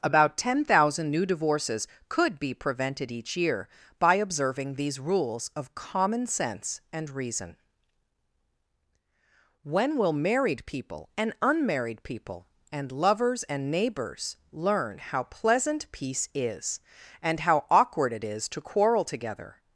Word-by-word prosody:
About 150 0 +6
ten 255 +5 +2
thousand 150 - +5
new 165 +6 +2
divorces 150 - 0 0.2
could 335 - +2
be 140 -3 -4
prevented 135 -1 -3
each 115 +6 -6
year 175 -2 0 0.3
by 175 +1 +7
observing 140 -9 -1
these 145 0 -3
rules 130 - -1
of 140 -4 -9
common 205 +6 0
sense 235 - -2
and 160 -1 -6
reason. 115 - -5 2.1
When 200 - +1
will 195 - +3
married 190 - +1
people - - -10
and 215 0 -1
unmarried 145 - +1
people, 90 -7 -11 0.2
and 140 -3 -6
lovers 215 - +2
and 140 -1 -4
neighbors, 195 - -2
learn 190 +4 -1
how 130 -3 -3
pleasant 255 - +1
peace 130 -1 -3
is, 125 -5 -3 0.4
and 160 -1 0
how 160 -3 +4
awkward 125 - +5
it 115 0 -7
is 110 0 -4
to 155 - -7
quarrel 210 +1 +3
together? 115 -9 -9
150 Hz, 130 wpm, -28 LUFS, 135-200 Hz, 2.1 s, by